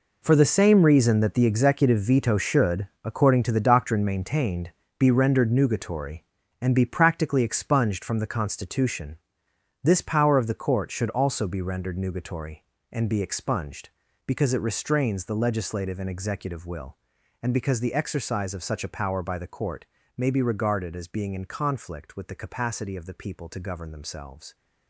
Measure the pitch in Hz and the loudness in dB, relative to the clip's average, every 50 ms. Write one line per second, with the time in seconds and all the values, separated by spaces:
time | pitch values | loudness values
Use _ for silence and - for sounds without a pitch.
0 | _ _ _ _ _ - 156 143 151 - - - 202 208 214 202 170 156 147 139 | _ _ _ _ _ 4 6 6 6 4 6 4 6 8 8 8 8 8 8 6
1 | 117 117 110 107 107 104 - 120 120 117 104 110 135 143 139 - 143 123 117 107 | 6 6 4 4 2 2 4 4 2 4 4 4 2 2 4 4 4 4 4 2
2 | 95 113 131 135 - 123 107 98 - - - 151 113 90 87 95 101 - _ _ | 4 2 2 4 4 2 0 0 0 2 2 2 4 4 2 -2 -4 -8 _ _
3 | - 110 - - 143 135 127 127 113 - 110 110 104 123 120 123 - - 117 104 | -10 -10 0 4 4 4 6 4 2 2 0 2 4 6 4 4 4 0 0 0
4 | 104 101 95 95 92 - - 156 135 104 90 87 87 - _ _ _ _ _ _ | 0 0 0 -2 -4 -2 -2 -2 0 -2 -2 -4 -6 -8 _ _ _ _ _ _
5 | 135 131 123 127 131 135 139 131 123 110 120 131 139 120 113 92 - - 87 76 | 4 4 6 6 4 4 4 4 4 4 4 2 2 2 0 -4 -4 -6 -6 -6
6 | 73 69 78 85 _ _ _ _ _ _ _ _ 123 127 127 127 123 - - - | -6 -8 -10 -12 _ _ _ _ _ _ _ _ 0 2 4 4 2 2 4 4
7 | 170 165 160 - 160 - - 135 120 113 - - - _ 147 139 123 107 95 - | 4 4 4 0 -4 0 2 0 0 0 -2 -8 -2 _ 2 2 2 0 -2 -4
8 | - - 113 110 107 - - 117 107 98 - - 98 - - - 131 123 - - | -4 -4 -4 -4 -4 -4 -4 -4 -4 -4 -4 -8 -10 -6 -2 -2 -2 -2 -2 -8
9 | 78 71 78 _ _ _ _ _ _ _ _ _ _ _ _ _ - 120 180 175 | -10 -12 -14 _ _ _ _ _ _ _ _ _ _ _ _ _ 2 2 2 2
10 | - - 160 151 147 147 143 135 117 110 110 _ - - 131 107 85 - - - | 0 -2 0 2 4 4 4 2 2 0 -4 _ 0 0 0 0 -2 -4 -4 -4
11 | 123 104 - 123 139 139 - - 110 90 92 95 90 92 92 92 90 95 87 92 | -4 -2 0 -2 -2 -2 -2 -2 -4 -4 -4 -4 -4 -4 -4 -4 -4 -6 -4 -4
12 | 95 95 87 90 - - 98 82 78 78 78 _ _ _ _ _ _ _ - 117 | -4 -4 -4 -6 -8 -8 -10 -10 -10 -10 -14 _ _ _ _ _ _ _ -4 -4
13 | 117 104 107 104 95 - - - - - 127 95 78 71 71 - - - _ _ | -2 -2 0 -2 -2 -4 -6 -8 -4 -4 -4 -4 -4 -8 -12 -16 -18 -20 _ _
14 | _ _ _ _ _ - 131 - 147 123 127 107 87 117 104 - - - 151 151 | _ _ _ _ _ -6 -2 -2 0 0 0 -2 -2 -4 -4 -6 -4 -2 -2 0
15 | 139 117 101 95 - - 110 107 117 120 110 110 101 - - 101 95 92 92 92 | 0 0 -2 -4 -4 -4 -4 -2 -2 0 -2 -2 -6 -4 -6 -6 -4 -4 -6 -6
16 | 95 95 92 90 92 104 101 - - 92 85 82 90 87 87 80 67 69 - _ | -6 -6 -6 -6 -6 -6 -6 -6 -6 -8 -8 -8 -10 -10 -10 -10 -10 -12 -16 _
17 | _ _ _ _ _ _ _ _ - 123 120 131 - 139 131 110 120 123 - 143 | _ _ _ _ _ _ _ _ -4 -2 -2 0 0 0 -2 0 -2 -2 -2 -2
18 | 151 - - 143 - - 120 104 98 92 95 90 - - 113 - - 95 - - | -4 -2 -6 -6 -4 -4 -4 -4 -4 -4 -6 -8 -6 -6 -6 -6 -6 -10 -6 -4
19 | 107 95 95 95 87 95 90 87 87 - - - 113 92 76 - - _ _ _ | -4 -2 -2 -4 -4 -4 -6 -6 -8 -10 -8 -8 -6 -6 -6 -10 -14 _ _ _
20 | _ _ _ - 127 135 131 135 127 120 110 101 113 107 104 98 90 85 82 90 | _ _ _ -4 -2 0 0 0 0 0 -2 0 0 -2 0 -2 -4 -6 -8 -10
21 | 85 - - 107 104 98 98 95 95 _ - - 147 143 139 - - - 80 76 | -12 -8 -6 -6 -4 -4 -6 -8 -8 _ -8 -4 -4 -4 -4 -4 -8 -12 -12 -12
22 | - - - 98 90 - 98 - - - - - 120 117 107 - 110 98 95 90 | -14 -14 -14 -12 -12 -12 -12 -12 -12 -12 -6 -6 -6 -6 -4 -6 -8 -8 -8 -8
23 | 80 92 90 - - 101 92 - 85 82 - 95 90 95 90 82 85 80 78 76 | -10 -12 -14 -10 -10 -10 -10 -10 -14 -12 -12 -10 -8 -8 -8 -8 -10 -12 -12 -12
24 | 73 - - 76 71 69 67 76 - - _ _ _ _ _ _ _ | -14 -12 -12 -12 -14 -14 -16 -20 -20 -20 _ _ _ _ _ _ _